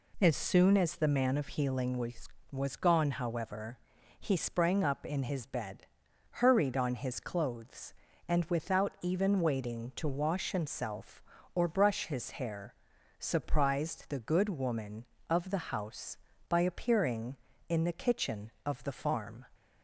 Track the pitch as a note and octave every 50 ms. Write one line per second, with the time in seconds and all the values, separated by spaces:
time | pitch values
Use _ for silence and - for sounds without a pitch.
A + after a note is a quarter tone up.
0 | _ _ - - G3+ E3+ D3+ - - - - F3+ F3+ F#3+ G3+ G3+ F3+ D#3+ - -
1 | D#3 D3 C#3+ C#3 C3 B2+ C3+ D3 C#3+ - - - C#3+ C3+ C3 C3 B2+ B2+ B2+ B2
2 | A#2+ A#2+ A#2 - - - - - - - - C3 C#3 C#3 - - - F3 E3+ E3
3 | D3+ C#3+ B2+ - B2+ A#2 A2+ A#2+ A2+ - G#2+ G#2+ G#2+ A2+ B2 _ - _ _ _
4 | _ - - _ - - G3 E3+ - - - - E3 E3+ F#3+ G3+ F#3+ D3 C#3 -
5 | - - D3+ C#3 C3 A#2+ C#3+ C3+ A#2 - - B2 G#2+ G2 G2 - - _ _ _
6 | _ _ _ _ _ _ - - B3 B3+ B3+ A3+ D#3 C3 A#2+ C3+ B2+ B2 B2 A2+
7 | C3+ B2+ B2 - _ - - F3 D#3 C3 A#2+ A#2 A2+ - - - - - - -
8 | - _ _ _ - - E3+ F3 E3+ - F3 E3 - - F#3+ F#3+ G3+ - - -
9 | - F3+ F#3 F3+ F#3+ G3 G3+ F#3+ E3+ D#3+ C#3 C3+ B2+ B2 A#2 A#2 A#2 B2 - -
10 | - D3 C3 C#3 D3 D#3 F3 F#3 - - - F3+ D#3+ - - - C3 A2 G#2+ G#2
11 | - - - - - - - - - - - F3 F3 E3 - F#3+ G3+ G#3 - -
12 | - - D#3 B2 - - - - C3 A2+ G#2 G2+ G2 A2+ _ _ _ _ _ _
13 | _ _ _ _ - - - D#3 - - - D#3 C#3+ C#3 C3+ C#3 D3+ E3 - -
14 | - - D3 C3 A2+ - D#3 E3+ G#3 G#3+ F3 C3 C3 B2+ A#2 A2+ G#2+ G2+ G#2+ A2
15 | A#2 _ _ _ - - E3 F3 F3 F#3+ F#3+ F3+ - - - A2 G#2 G#2+ - -
16 | - - - - - _ - _ - _ E3+ E3+ F3 F3+ - - - - A#3 A3
17 | E3+ C3 A#2+ A2+ A2+ A#2+ C#3+ _ _ _ _ _ - _ E3+ D#3+ E3 F3 E3+ -
18 | - B3 A#3+ - - - A2+ G2+ G#2 A2 _ _ _ D3 C#3+ - - C#3 - -
19 | - D3 C#3+ A2+ G#2 - A2 A2+ B2+ - - _ _ _ _ _